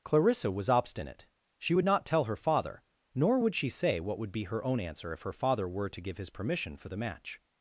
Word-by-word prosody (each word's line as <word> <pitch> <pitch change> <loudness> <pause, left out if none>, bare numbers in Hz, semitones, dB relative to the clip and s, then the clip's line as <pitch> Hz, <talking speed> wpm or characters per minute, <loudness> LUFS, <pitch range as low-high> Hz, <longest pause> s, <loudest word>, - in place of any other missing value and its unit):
Clarissa 155 - +5
was 95 +1 -2
obstinate. 120 - 0 0.3
She 170 - +1
would 185 +1 +4
not 195 +1 +3
tell 160 -1 +3
her 110 -3 -4
father, 155 +6 0 0.3
nor 230 - +4
would 225 -6 +2
she 135 - +1
say 110 - +3
what 105 +6 -5
would 110 -3 -6
be 110 0 -4
her 110 +4 -4
own 130 -1 0
answer 85 -3 -6
if 80 - -12
her 95 - -6
father 130 -7 0
were 100 +2 -4
to - - -10
give 95 -1 -8
his 95 -3 -7
permission 130 - -4
for - - -14
the - - -8
match. - - -7
110 Hz, 235 wpm, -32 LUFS, 95-155 Hz, 0.3 s, Clarissa